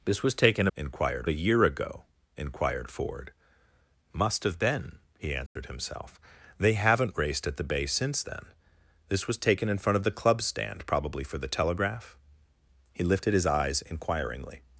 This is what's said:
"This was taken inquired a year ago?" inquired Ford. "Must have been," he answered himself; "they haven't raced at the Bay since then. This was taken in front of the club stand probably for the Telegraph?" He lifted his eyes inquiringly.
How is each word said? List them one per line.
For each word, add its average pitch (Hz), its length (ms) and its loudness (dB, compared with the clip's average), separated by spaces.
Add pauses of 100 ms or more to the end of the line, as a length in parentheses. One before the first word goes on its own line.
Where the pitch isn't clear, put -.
"This - 180 0
was 135 100 2
taken 107 420 6
inquired 69 540 -2
a 76 100 0
year 110 240 4
ago?" - 420 0 (320)
inquired 65 540 -4
Ford. - 420 -8 (800)
"Must 107 300 0
have 87 160 0
been," 117 400 0 (180)
he 76 160 -4
answered 65 320 -6
himself; - 560 -10 (380)
"they 107 160 4
haven't 110 420 2
raced 73 300 -2
at 71 100 -4
the - 60 -4
Bay 71 240 -2
since 139 360 -2
then. - 300 -12 (560)
This 98 200 0
was 117 100 -2
taken 107 320 2
in 98 80 0
front 101 180 2
of 98 80 2
the - 140 0
club 117 240 4
stand - 440 -6
probably 69 380 -2
for - 140 -8
the 67 100 -6
Telegraph?" 98 720 -2 (760)
He - 120 -4
lifted 98 300 2
his 90 120 4
eyes 71 360 2
inquiringly. 71 800 -6 (180)